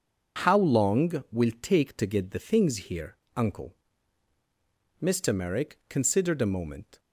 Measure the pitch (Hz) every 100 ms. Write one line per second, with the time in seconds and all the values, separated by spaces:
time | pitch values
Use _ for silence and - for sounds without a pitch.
0 | _ _ _ - 180 202 180 113 101 113
1 | 170 151 - 113 120 - - 185 139 -
2 | 98 104 92 - - 220 180 107 - 87
3 | 78 _ _ - 110 - 67 _ _ _
4 | _ _ _ _ _ _ _ _ _ _
5 | 160 185 - 98 90 101 151 - _ 143
6 | 127 196 175 147 107 95 80 71 - _
7 | _